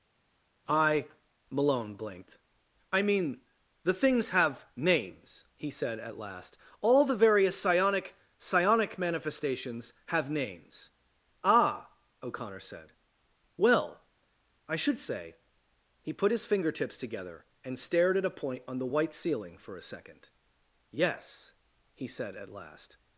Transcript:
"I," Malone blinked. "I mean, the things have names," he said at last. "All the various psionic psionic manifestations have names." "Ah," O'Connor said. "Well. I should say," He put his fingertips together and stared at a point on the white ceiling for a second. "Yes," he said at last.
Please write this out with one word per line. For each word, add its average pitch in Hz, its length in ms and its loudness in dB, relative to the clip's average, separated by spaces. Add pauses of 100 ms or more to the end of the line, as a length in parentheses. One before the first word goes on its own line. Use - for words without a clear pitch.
(680)
"I," 151 380 2 (420)
Malone 135 460 0
blinked. 98 440 -12 (540)
"I 190 80 2
mean, 196 420 0 (420)
the 180 100 2
things 254 360 4
have 165 440 2
names," 123 720 -2 (100)
he 151 160 -8
said 117 300 -4
at 110 180 -10
last. 98 400 -10 (220)
"All 254 240 6
the 262 100 2
various 208 420 6
psionic 190 600 2 (200)
psionic 196 600 2
manifestations 143 960 -4 (140)
have 156 220 0
names." 117 600 -6 (540)
"Ah," 185 480 4 (280)
O'Connor 113 380 -8
said. 82 360 -14 (600)
"Well. 165 520 2 (600)
I 156 60 -2
should 220 240 0
say," 85 380 -4 (640)
He 156 100 -6
put 202 200 0
his 226 140 0
fingertips 160 500 -2
together 92 500 -8 (160)
and 127 160 -6
stared 180 380 2
at 190 100 0
a - 140 -6
point 127 260 -6
on 131 140 -6
the 127 120 -4
white 156 220 0
ceiling 101 460 -2
for - 180 -14
a 85 60 -10
second. - 480 -12 (600)
"Yes," - 640 -4 (420)
he 127 140 -10
said 101 300 -6
at 101 100 -14
last. 85 480 -16 (220)